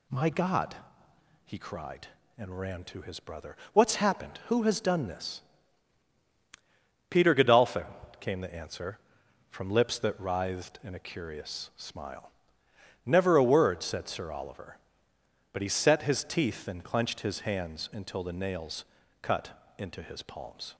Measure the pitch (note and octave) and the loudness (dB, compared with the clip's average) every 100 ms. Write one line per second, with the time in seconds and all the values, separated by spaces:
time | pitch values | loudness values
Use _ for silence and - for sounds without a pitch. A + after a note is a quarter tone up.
0 | _ B2+ D#3+ D#3 F3+ C#3+ D2+ - - _ | _ -2 0 0 0 0 -2 -10 -20 _
1 | _ _ _ _ _ G#2 - F#2 D2 C#2 | _ _ _ _ _ -12 -10 -10 -8 -12
2 | - _ _ - F#2+ F#2 F#2+ F2 F2 F2+ | -16 _ _ -14 -10 -6 -6 -6 -10 -12
3 | F2 E2 - D#2+ D2+ - - G3+ A#3+ - | -12 -12 -12 -12 -12 -16 4 6 6 4
4 | G3+ F#3 - - - A#3+ A3 G3 F#3 F3 | 0 0 -8 -14 0 2 2 2 0 0
5 | A2 D#2+ - - _ _ _ _ _ _ | -2 -6 -10 -12 _ _ _ _ _ _
6 | _ _ _ _ _ - _ _ _ _ | _ _ _ _ _ -20 _ _ _ _
7 | _ F3 E3+ C#3+ A#2+ A#2 A#2+ - E2 - | _ 4 6 6 8 8 8 0 -8 -14
8 | - - - F#2 F#2 E2+ D#2 - F2+ G2+ | -18 -8 -6 -4 -6 -8 -10 -8 -10 -10
9 | _ _ _ _ _ - F#2+ A2 A#2 - | _ _ _ _ _ -10 0 2 2 0
10 | G#2+ G2 F#2+ F2+ F#2 F2+ F2+ - G#2+ F2+ | -2 -2 -4 -2 -2 -4 -10 -14 -12 -12
11 | - F#2+ E2 D2+ - - - - - E2+ | -12 -12 -10 -10 -10 -12 -12 -14 -14 -10
12 | C#2 C2+ - _ _ _ _ _ - _ | -10 -12 -16 _ _ _ _ _ -20 _
13 | - E3+ F3+ D#3+ B2 D3 A#2+ F2+ - F#2 | 4 6 8 8 8 8 6 2 -4 -6
14 | - - E2+ D2 C#2 - - - _ _ | -6 -10 -6 -6 -8 -12 -16 -18 _ _
15 | _ _ _ _ _ - G2 - - D#3 | _ _ _ _ _ -4 -2 4 6 6
16 | C#3+ C3 - - B2+ - - F2+ - A#2+ | 4 -2 0 0 0 -2 -8 -10 -2 0
17 | A#2 - G#2+ F#2 A2 G2 E2+ D#2 - A2+ | 0 -2 -4 -4 -2 -2 -4 -8 -10 -10
18 | F#2 G2+ F2+ F2 F#2+ F#2 D#2 - - _ | -8 -6 -4 -4 -4 -4 -8 -12 -14 _
19 | _ _ - G2 - - _ - G2 - | _ _ -2 -2 -2 -20 _ -12 -10 -10
20 | E2 - - D#2 A#1+ - - | -12 -14 -14 -14 -14 -14 -16